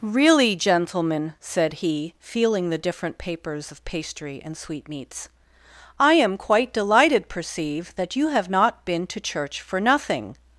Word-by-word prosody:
"Really, 260 Hz, 0 st, +5 dB
gentlemen," 165 Hz, -3 st, 0 dB
said 160 Hz, -3 st, -1 dB
he, 155 Hz, 0 st, -4 dB
feeling 220 Hz, -6 st, -1 dB
the 160 Hz, -1 st, -3 dB
different 170 Hz, 0 st, -6 dB
papers 160 Hz, -4 st, -8 dB
of 145 Hz, -, -21 dB
pastry 150 Hz, -4 st, -9 dB
and 155 Hz, 0 st, -12 dB
sweetmeats, 150 Hz, -, -11 dB, 0.7 s
"I 285 Hz, +3 st, +7 dB
am 210 Hz, -12 st, +4 dB
quite 225 Hz, +5 st, +2 dB
delighted 225 Hz, +7 st, +4 dB
perceive 165 Hz, -1 st, -7 dB
that 180 Hz, +4 st, -5 dB
you 300 Hz, +3 st, +1 dB
have 220 Hz, -9 st, 0 dB
not 200 Hz, +4 st, +2 dB
been 175 Hz, 0 st, -2 dB
to 215 Hz, -, -8 dB
church 145 Hz, -6 st, -5 dB
for 190 Hz, -, -5 dB
nothing. 235 Hz, -, 0 dB
175 Hz, 145 wpm, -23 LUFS, 155-220 Hz, 0.7 s, I